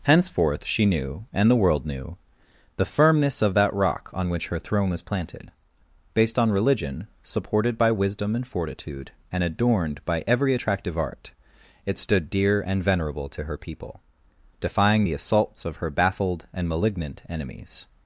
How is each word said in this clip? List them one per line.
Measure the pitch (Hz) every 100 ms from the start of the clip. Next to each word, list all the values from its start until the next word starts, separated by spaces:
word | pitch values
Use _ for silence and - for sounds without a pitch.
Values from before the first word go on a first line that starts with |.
Henceforth | - 165 175 - 80 73
she | - -
knew, | 104 82 67 76 110
and | 90 107
the |
world | 123 92 76
knew, | 69 67 67 85 _ _ _ _ _ -
the |
firmness | 95 - 156 156 143 -
of | 104
that | 95 101
rock | 98 95 - -
on | - 90
which | 85 -
her | 82
throne | - 107 98
was | 87
planted; | - 98 82 - - _ _ _ _ _ _
based | - 113 -
on | 113
religion, | 98 117 135 73 69 101 _
supported | - 107 - 107 113 113
by | 117
wisdom | 107 98 101 104
and | 117 127
fortitude | 90 78 76 - 69 67 _ _
and | 90
adorned | 87 78 120 107 80 76
by | - 82
every | - 120 135
attractive | 127 - 98 95 80
art, | 71 - - _ _ _ _ _
it | - 95
stood | - 98 78
dear | 98 98 104
and | 92 95
venerable | 90 92 78 73 69
to | -
her | 76 73
people, | - 78 - - _ _ _ _ - _
defying | 87 - 101 107
the | 98
assaults | 73 - 107 - -
of | 85 80
her | 82
baffled | 73 92 - 95 87 -
and | 92 85
malignant | 80 107 92 76 67 -
enemies. | 80 65 50 - - - _